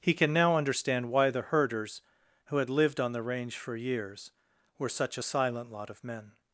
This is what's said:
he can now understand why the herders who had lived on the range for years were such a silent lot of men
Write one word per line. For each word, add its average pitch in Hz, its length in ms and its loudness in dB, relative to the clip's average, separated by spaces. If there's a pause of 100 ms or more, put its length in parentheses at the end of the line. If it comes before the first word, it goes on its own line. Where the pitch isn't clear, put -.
he 175 140 2
can 151 180 4
now 170 240 6
understand 131 540 0
why 135 180 6
the 123 140 -2
herders 113 580 0 (460)
who 147 100 -2
had 131 120 0
lived 143 300 2
on 123 120 0
the 120 100 -4
range 123 340 -6
for - 200 -8
years 113 560 -4 (460)
were 135 120 -2
such - 280 -4
a 123 60 -8
silent 123 480 -2
lot 104 200 -10
of - 120 -16
men 113 300 -12 (220)